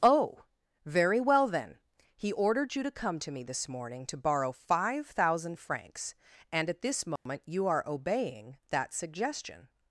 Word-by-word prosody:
"Oh! 255 +7 +7 0.4
Very 180 +9 +5
well 275 +1 +7
then; - - -3 0.4
he 205 -1 -2
ordered 225 +7 +2
you 275 - -1
to 280 - -1
come 180 - -3
to 150 - -5
me 135 -4 -7
this 130 +2 -3
morning 125 0 -9
to 155 - -5
borrow 140 -2 +2
five 200 - +1
thousand 170 - +1
francs, - - -6 0.4
and 165 +1 +2
at 175 - -9
this 265 +3 0
moment 140 -4 -6
you 190 +4 -1
are 160 -4 +2
obeying 145 - -3
that 130 - -1
suggestion." 205 - -4
170 Hz, 165 wpm, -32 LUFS, 140-230 Hz, 0.4 s, Oh